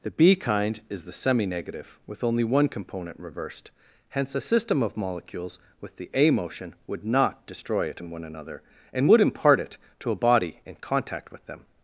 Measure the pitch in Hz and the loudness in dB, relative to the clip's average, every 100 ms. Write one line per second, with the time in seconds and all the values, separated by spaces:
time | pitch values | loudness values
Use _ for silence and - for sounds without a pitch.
0 | 107 - 170 190 - 104 104 110 _ 98 | -8 6 6 6 2 2 0 -4 _ -12
1 | 80 - 131 123 98 90 85 78 - - | -10 -4 0 2 0 -4 -6 -10 -12 -18
2 | - 107 117 117 113 135 143 - 92 95 | -14 -4 0 0 2 2 2 -2 -8 -8
3 | 85 82 87 87 78 - - _ _ _ | -8 -10 -12 -8 -10 -12 -20 _ _ _
4 | _ 139 135 139 - 226 - 156 110 107 | _ -6 -4 -6 0 0 2 0 0 -2
5 | 95 90 - 90 90 - _ _ 101 - | -6 -6 -8 -8 -8 -12 _ _ -16 -12
6 | 90 131 156 120 85 - 87 - - 98 | -6 2 4 4 0 -8 -12 -12 -8 -6
7 | 104 127 117 - - 92 - 107 82 - | 0 2 2 -2 -16 -14 -4 -2 -2 -4
8 | 87 82 82 78 76 73 _ _ _ 123 | -10 -10 -10 -12 -12 -12 _ _ _ 0
9 | 143 226 170 - 147 123 76 - _ _ | 6 6 6 4 4 4 2 -12 _ _
10 | 123 101 120 120 87 - - 87 - 139 | -4 0 4 4 2 -8 -18 -16 -4 -4
11 | - 82 - - - 78 - _ | -4 -10 -10 -18 -14 -16 -16 _